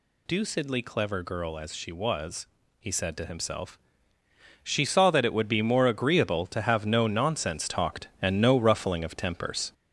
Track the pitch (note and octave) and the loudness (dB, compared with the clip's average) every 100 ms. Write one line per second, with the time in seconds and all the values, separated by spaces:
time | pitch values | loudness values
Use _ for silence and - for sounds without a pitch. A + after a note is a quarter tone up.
0 | _ _ - F3 G#3+ - C#3+ B2+ - - | _ _ -4 -2 -2 -4 -2 -4 -2 -2
1 | G2+ G2 F2 F2+ E2 D#2 D#2 - - E2+ | -2 -2 -4 -4 -4 -6 -8 -10 -10 -6
2 | A2+ E2 D#2 - - _ _ _ - - | -4 -2 -4 -10 -14 _ _ _ -6 -4
3 | E2 D#2 E2 E2+ - D2 E2+ - _ _ | -4 -6 -10 -8 -8 -8 -10 -14 _ _
4 | _ _ _ _ - _ - - C#3 G3 | _ _ _ _ -20 _ -4 -2 2 6
5 | F#3+ D#3 A#2+ G2+ G#2+ A2 A2 B2+ B2+ G#2+ | 6 6 2 0 0 2 4 4 4 2
6 | B2 F3 A#2+ E2 E2+ A2+ G#2+ A2+ G#2+ A#2 | 2 2 2 0 -2 -2 2 0 2 2
7 | A2+ G#2+ D3 D3+ - D#2 - - E2 - | 2 2 0 0 -4 -4 -4 -2 -2 -4
8 | - _ F#2+ F#2+ A#2 C3+ A2+ G#2+ G2 E2+ | -16 _ 0 4 4 6 4 4 0 -4
9 | E2 - F#2+ - - - - _ _ | -4 -6 -6 -4 -6 -6 -8 _ _